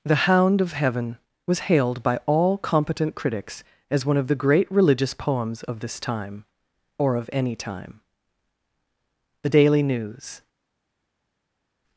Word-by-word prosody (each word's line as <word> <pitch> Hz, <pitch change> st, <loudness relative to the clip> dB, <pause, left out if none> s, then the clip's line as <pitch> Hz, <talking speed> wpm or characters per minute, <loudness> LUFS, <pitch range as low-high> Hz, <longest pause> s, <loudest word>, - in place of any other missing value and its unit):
The 150 Hz, -1 st, +2 dB
Hound 185 Hz, +1 st, +5 dB
of 175 Hz, -3 st, -2 dB
Heaven 125 Hz, -5 st, -2 dB, 0.3 s
was 180 Hz, 0 st, -2 dB
hailed 130 Hz, -8 st, +2 dB
by 125 Hz, +1 st, 0 dB
all 170 Hz, +6 st, +2 dB
competent 155 Hz, -3 st, -1 dB
critics 115 Hz, -10 st, -6 dB, 0.3 s
as 145 Hz, -2 st, 0 dB
one 145 Hz, +1 st, +1 dB
of 140 Hz, -2 st, -1 dB
the 145 Hz, -1 st, 0 dB
great 145 Hz, +8 st, +3 dB
religious 140 Hz, -10 st, +3 dB
poems 115 Hz, -5 st, -4 dB
of 120 Hz, -3 st, -8 dB
this 115 Hz, 0 st, -8 dB
time 105 Hz, -3 st, -7 dB, 0.5 s
or 135 Hz, -4 st, +1 dB
of 120 Hz, -1 st, -5 dB
any 130 Hz, -4 st, -2 dB
time. 100 Hz, -5 st, -11 dB, 1.4 s
The 145 Hz, -, -2 dB
Daily 150 Hz, 0 st, +6 dB
News. 125 Hz, -2 st, -5 dB
140 Hz, 135 wpm, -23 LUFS, 120-155 Hz, 1.4 s, Daily